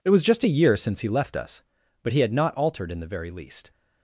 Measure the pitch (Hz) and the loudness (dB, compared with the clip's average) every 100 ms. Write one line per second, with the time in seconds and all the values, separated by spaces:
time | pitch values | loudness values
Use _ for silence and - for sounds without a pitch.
0 | 185 196 156 226 214 143 160 104 - 95 | 6 4 4 2 2 4 4 4 0 -4
1 | 110 120 139 67 60 - _ _ _ _ | -2 -2 -4 -8 -8 -12 _ _ _ _
2 | 120 135 117 127 160 135 156 - 85 85 | -2 0 2 0 -2 -2 -4 -4 -8 -8
3 | 82 92 85 87 69 - - _ _ _ | -8 -8 -8 -12 -12 -12 -14 _ _ _